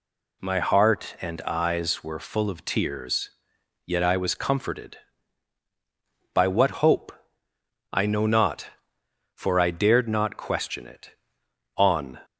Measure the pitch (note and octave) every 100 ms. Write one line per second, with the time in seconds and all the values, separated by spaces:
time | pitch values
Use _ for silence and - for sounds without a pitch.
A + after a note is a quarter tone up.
0 | _ _ _ _ F#2+ F#2+ - G2 G#2+ G#2+
1 | - - F2 E2 - E2+ E2+ E2+ E2+ -
2 | D#2+ D#2 - G#2+ G#2 F2 - A2+ D#2+ C#2
3 | B1+ - - _ _ _ _ _ - F2
4 | F2 F#2 F2+ - - C3+ - D2+ B1 -
5 | _ _ _ _ _ _ _ _ _ _
6 | _ _ _ - F#2+ F#2+ C3+ - D#3+ -
7 | - - _ _ _ _ _ _ _ -
8 | G#2 G#2+ A2 A2+ F#2+ C2 - _ _ _
9 | _ _ _ _ F#2+ F2+ F2 E2+ G2+ A#2+
10 | A#2 G#2+ G#2+ - - F2 - - A#1+ -
11 | - _ _ _ _ _ _ - G2 E2
12 | C2+ C2+ -